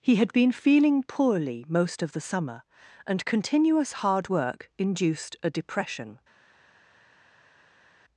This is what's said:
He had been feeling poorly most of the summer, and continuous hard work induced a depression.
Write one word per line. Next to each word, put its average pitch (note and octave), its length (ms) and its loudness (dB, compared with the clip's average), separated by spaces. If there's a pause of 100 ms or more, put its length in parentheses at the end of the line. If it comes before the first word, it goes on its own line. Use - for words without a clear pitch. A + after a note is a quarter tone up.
He - 120 4
had G#3 180 2
been B3 180 4
feeling C#4+ 520 4
poorly D#3 640 -2
most E3+ 340 0
of E3 120 -6
the D#3 80 -6
summer, C#3 420 -6 (420)
and F#3+ 180 -2
continuous D4+ 760 0
hard F#3+ 300 0
work C#3+ 480 -2
induced F#3 680 -2
a E3+ 60 -2
depression. C3 720 -8 (2000)